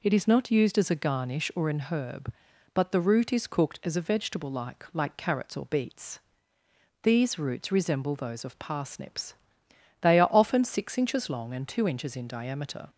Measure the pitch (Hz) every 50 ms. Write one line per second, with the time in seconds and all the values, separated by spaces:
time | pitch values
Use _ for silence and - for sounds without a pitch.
0 | - 208 202 208 - 220 226 247 247 - 226 220 214 208 - 214 185 - 175 147
1 | - 151 139 131 127 123 127 151 - - - 180 160 156 151 147 135 139 165 151
2 | 131 123 135 - 139 - - _ _ _ _ _ _ _ _ 185 185 - - 185
3 | 170 190 214 226 233 - 247 240 - - - - 165 - - - - 180 156 175
4 | 165 - 214 214 - - - 175 - 139 135 131 120 123 127 _ - - - 165
5 | 147 - _ - - 180 151 127 - _ - 147 135 - - 147 123 - _ -
6 | - - - - _ _ _ _ _ _ _ _ _ _ _ _ _ _ _ _
7 | - 220 233 240 247 240 - - 151 135 123 120 - - 190 196 175 - 151 135
8 | 131 143 147 135 135 117 117 117 - 131 - _ - - 156 143 139 - - -
9 | 135 - _ - - - - _ _ _ _ _ _ _ _ _ _ _ _ _
10 | - 170 170 175 175 - - 214 220 - - 254 254 - - - - - - -
11 | 254 247 - 269 - - 143 120 113 117 127 127 135 - - - 226 185 131 127
12 | - 135 - 127 123 120 127 117 120 127 135 143 147 - - - 151 143 _